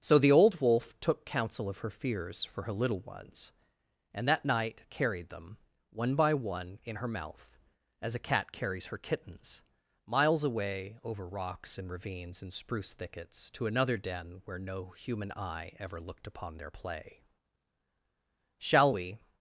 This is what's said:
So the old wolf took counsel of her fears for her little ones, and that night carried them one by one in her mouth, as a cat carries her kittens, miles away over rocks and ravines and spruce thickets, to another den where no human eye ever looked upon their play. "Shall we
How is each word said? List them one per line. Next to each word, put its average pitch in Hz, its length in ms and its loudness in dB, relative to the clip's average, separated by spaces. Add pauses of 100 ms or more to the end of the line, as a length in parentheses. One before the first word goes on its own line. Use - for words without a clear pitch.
So 151 140 8
the 139 140 8
old 175 280 8
wolf 117 400 4
took - 260 0
counsel 113 440 -2
of 98 100 -8
her 107 120 -4
fears 101 520 -4
for - 200 -6
her 110 100 -4
little 107 280 0
ones, - 500 -10 (600)
and 113 160 -2
that 151 180 2
night 113 440 0
carried 95 400 -2
them 85 280 -14 (340)
one 120 240 0
by 151 180 6
one 95 500 -4
in 110 140 -8
her 120 100 -6
mouth, 85 500 -8 (440)
as 110 140 0
a 120 100 -4
cat - 260 0
carries 95 360 -4
her - 100 -8
kittens, - 640 -6 (460)
miles 147 360 4
away 101 600 -2
over 101 240 -6
rocks 92 500 -4
and 92 140 -6
ravines 90 500 -6
and 95 100 -8
spruce - 420 -2
thickets, - 580 -8
to - 160 -4
another 123 300 2
den 90 480 -6
where 92 120 -8
no 95 300 -6
human 104 460 -6
eye 85 440 -6
ever 87 240 -8
looked 85 240 -12
upon 80 320 -10
their 76 140 -10
play. - 540 -10 (1300)
"Shall 143 360 6
we 95 260 -4 (240)